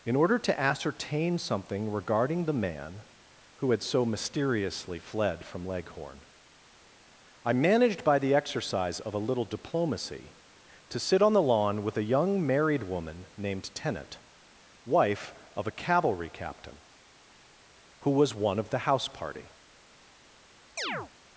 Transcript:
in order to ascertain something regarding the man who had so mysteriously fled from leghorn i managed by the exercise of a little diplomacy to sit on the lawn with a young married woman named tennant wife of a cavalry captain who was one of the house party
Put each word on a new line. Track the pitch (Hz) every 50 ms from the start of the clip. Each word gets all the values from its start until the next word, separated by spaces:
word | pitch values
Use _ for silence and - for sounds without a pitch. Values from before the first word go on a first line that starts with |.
| _
in | 113 123
order | 135 160 175 233 233
to | - - - -
ascertain | 135 139 - - - 151 - - - - 151 151 165 175 175
something | 165 - - 120 98 95 - 104 98 110 107
regarding | 104 104 98 - 110 107 123 139 160 175 170
the | 156 151
man | 123 101 90 80 73 71 80 90 104 110 - - - - - - - - - -
who | - 139 131
had | 117 104 -
so | - - 131 120
mysteriously | 117 110 98 - - - 151 139 139 123 107 98 92 - - - - 90
fled | 85 - - - 107 107 95 85 85 87
from | - - 92 87
leghorn | 92 92 90 85 - - - 73 69 67 71 - - - - - - - - - - - - - - - - - - - - - - - - -
i | 120 120
managed | 127 143 175 214 233 247 240 196 - -
by | 151 143
the | 143 135 135 139
exercise | 147 147 - - 123 - - - 95 92 90 87 -
of | - 110 98
a | 104 107
little | 117 131 123 113
diplomacy | 98 - 95 - - - 165 170 160 113 92 - - 73 65 65 73 - - - - - - - - - - - -
to | - 120
sit | - - 185 185
on | 202 214 214
the | 202
lawn | 165 131 117 107 104 101 101 107 101
with | 107 -
a | 113 107
young | 107 127 139 165 196 196 196 170
married | 131 131 143 156 156 151 139 110
woman | 92 92 87 82 80 80 87 95 - -
named | - 101 101 98 95 - - -
tennant | - - 156 113 78 69 - - - - - - - - - - - - - - - -
wife | 117 131 175 131 104 104 - - - - - - - -
of | - 101
a | 110 -
cavalry | - - - 175 175 165 135 101 87 85 80
captain | - - 92 78 69 - - - - - - - - - - - - - - - - - - - - - - - - - - - - -
who | - 143
was | 139 139 147 131 113
one | 104 104 104 95
of | 107 107 -
the | - 123
house | - 147 139 127 -
party | - - - 85 76 69 - - - - - - - - - - - - - - - - - - - - - - - - - - - - - 453 - 349 254 185 - - - - - -